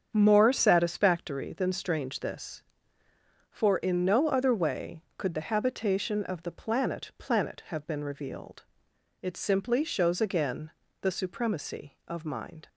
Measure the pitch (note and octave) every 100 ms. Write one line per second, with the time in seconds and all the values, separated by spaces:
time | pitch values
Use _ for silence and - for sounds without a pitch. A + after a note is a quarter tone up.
0 | _ G#3+ G#3 G#3 A3 C4+ A3 F3 E3+ -
1 | G3 E3+ - C#3 G2 - F#3 F#3 - D#3
2 | C3+ - A#2 - - - _ _ _ _
3 | _ _ _ _ _ - G#3+ G3 F#3 F3+
4 | F3+ A3 D#4+ B3+ C4 A3 D#3+ B2+ F2 D#3+
5 | _ - F#3 D#3+ - G#3+ B3 - G#3+ F#3+
6 | - G#3+ - F3 F3 - - A#3 A3+ A#2
7 | - _ - A3+ D#3 - - D#3+ D3+ D3
8 | D3 C#3+ C#3 - - - _ _ _ _
9 | _ _ F#3 - - G3 G3+ B3 D#4 -
10 | F3 F3 G#3+ F3+ C#3+ B2+ D#3 _ _ _
11 | F#3+ - F3+ - A#3 F3 - - C#3+ _
12 | - E3+ D#3 B2 - D#3+ -